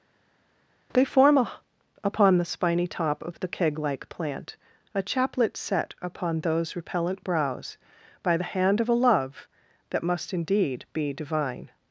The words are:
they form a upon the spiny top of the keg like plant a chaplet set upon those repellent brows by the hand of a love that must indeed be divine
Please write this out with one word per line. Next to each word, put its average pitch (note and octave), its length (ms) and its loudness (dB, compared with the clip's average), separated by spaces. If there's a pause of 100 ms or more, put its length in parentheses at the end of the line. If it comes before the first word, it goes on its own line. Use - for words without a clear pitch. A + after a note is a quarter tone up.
(920)
they C4 120 4
form C#4 320 6
a A#3 140 2 (520)
upon G3 340 4
the E3+ 80 2
spiny F3 420 -2
top D#3 340 -2
of - 180 -10
the F#3 80 -4
keg D#3 300 -2
like D3 320 -4
plant D3+ 480 -8 (360)
a G3 100 -2
chaplet B3+ 520 -2
set - 460 -2
upon E3+ 400 -4
those E3 340 -2
repellent F3 480 -4
brows C#3+ 540 -4 (460)
by E3+ 140 2
the E3+ 140 -4
hand G3 280 2
of A3+ 100 0
a A#3+ 100 2
love D#3 480 0 (440)
that - 120 -2
must F3 300 -2
indeed E3+ 600 0
be D3 200 -2
divine C#3 580 -4 (180)